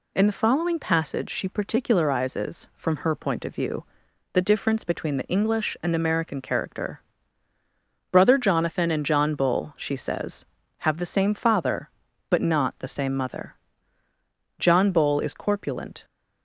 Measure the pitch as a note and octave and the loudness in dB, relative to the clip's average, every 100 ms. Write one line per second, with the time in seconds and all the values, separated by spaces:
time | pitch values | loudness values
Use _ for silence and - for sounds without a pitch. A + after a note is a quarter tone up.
0 | _ - G#3 - A3 C#4 F4 E4+ - E3 | _ 0 0 2 2 2 0 -4 2 0
1 | D#3 - - - F#3 - G3+ - - G3 | 2 -6 -6 -6 -6 -4 -2 -2 2 2
2 | D3+ C3 B2+ - - - - _ - D3+ | 4 0 -2 -4 -6 -8 -18 _ -2 -2
3 | E3 D3+ - B2 - - C3+ - - _ | -2 -2 -2 -4 -4 -4 -4 -4 -8 _
4 | _ _ _ F3+ F3+ G#3 - A3 - E3+ | _ _ _ 0 2 2 2 -2 -2 -2
5 | D#3 C#3 - G3 G#3+ A3 G#3+ - F3 E3 | -2 -2 0 0 0 0 -2 -4 -2 0
6 | E3 E3 E3 C#3+ - B2+ - - - D#3 | 0 0 -2 -8 -2 -4 -2 -6 -8 -8
7 | _ _ _ _ _ _ _ _ _ _ | _ _ _ _ _ _ _ _ _ _
8 | _ F#3 F#3+ C4+ G#3+ E3 E3 - E3+ D#3 | _ 6 6 6 4 2 0 0 0 0
9 | D3 D3 D3+ D3 C3+ - D#3 - - C3+ | 2 2 2 0 0 0 -4 -10 -6 -6
10 | - - - - - _ _ _ E3 D#3 | -4 -6 -6 -10 -20 _ _ _ -2 -2
11 | F3 - G3 G3+ A#3 G#3 C#3 G#2 D3+ _ | -2 0 0 0 2 2 0 -4 -6 _
12 | _ _ _ F3+ E3 D#3 C3 _ - - | _ _ _ 0 2 2 0 _ -10 -4
13 | C3+ C3+ C3 - - _ _ _ _ _ | -2 -2 -4 -6 -10 _ _ _ _ _
14 | _ _ _ _ _ _ - E3+ G3 E3+ | _ _ _ _ _ _ 2 4 4 2
15 | D3 D3 C#3+ - - G3+ - B2 - - | 2 2 -2 -4 -4 -2 -4 -6 -8 -14
16 | - _ _ _ | -20 _ _ _